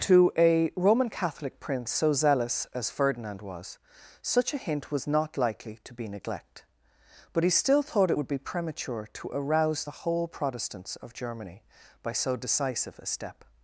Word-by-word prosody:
To 180 -2 +8
a 165 -1 +5
Roman 220 +6 +4
Catholic 155 -8 -4
prince 125 -4 -3
so 155 -1 +3
zealous 140 -4 +3
as 125 -4 -2
Ferdinand 115 -8 -1
was, 90 -3 -10 0.5
such 245 - +2
a 290 - -2
hint 150 - -4
was 140 -2 -2
not 155 +1 0
likely 115 -3 -2
to - - -14
be 115 -2 -7
neglect; 100 -2 -9 0.7
but 165 - +2
he 180 - +4
still 280 +10 +5
thought 200 -9 +2
it - - +2
would 145 - -1
be 140 - -1
premature 135 -8 -5
to - - -8
arouse 155 +2 +1
the 145 - -10
whole 170 0 0
Protestants 120 - -5
of 120 - -14
Germany 115 -5 -8 0.4
by - - -3
so 130 - +1
decisive 125 0 0
a - - -16
step. - - -5
140 Hz, 170 wpm, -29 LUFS, 120-165 Hz, 0.7 s, To